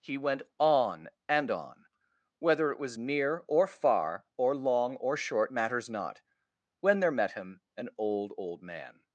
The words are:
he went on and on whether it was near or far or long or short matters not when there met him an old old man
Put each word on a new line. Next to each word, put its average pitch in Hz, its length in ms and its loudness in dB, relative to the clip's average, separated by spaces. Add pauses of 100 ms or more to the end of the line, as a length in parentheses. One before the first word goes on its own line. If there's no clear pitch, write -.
he 143 160 -6
went 139 240 -2 (180)
on 120 500 4 (200)
and 147 220 2
on 78 340 -6 (540)
whether 156 320 2
it - 80 -6
was 120 180 -6
near 143 500 -2
or 170 200 4
far 98 580 0 (120)
or 127 180 2
long 127 420 0
or 135 200 -2
short 113 360 0
matters 120 380 -2
not 98 320 -6 (600)
when 196 200 4
there 180 100 4
met 113 220 0
him 95 300 -12 (140)
an 123 200 -8
old 104 400 -2
old 87 260 -8
man 73 380 -12 (160)